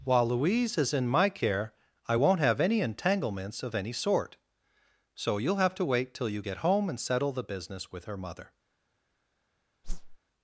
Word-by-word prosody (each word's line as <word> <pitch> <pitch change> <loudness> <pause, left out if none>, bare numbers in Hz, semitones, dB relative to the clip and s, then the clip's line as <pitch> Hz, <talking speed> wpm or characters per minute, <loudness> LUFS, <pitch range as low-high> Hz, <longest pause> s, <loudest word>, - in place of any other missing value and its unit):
While 125 -2 +4
Louise 175 - +1
is 145 0 +2
in 130 -3 +1
my 170 +11 +5
care 110 - -2 0.3
I 115 - +2
won't 160 +10 +5
have 115 -6 +4
any 220 +4 +3
entanglements 110 - -1
of 125 -3 -6
any 115 +1 -3
sort, 120 - -1 0.8
so - - -2
you'll 185 - +2
have 185 - 0
to 185 - -2
wait 125 -3 0
till 120 -4 -3
you 105 0 -5
get 100 -2 -6
home 195 +4 +2
and 120 -9 -5
settle 135 +4 0
the 125 -1 -4
business 95 -4 -8
with 90 -1 -12
her 105 -2 -8
mother." 90 -3 -11
125 Hz, 170 wpm, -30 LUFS, -, 0.8 s, my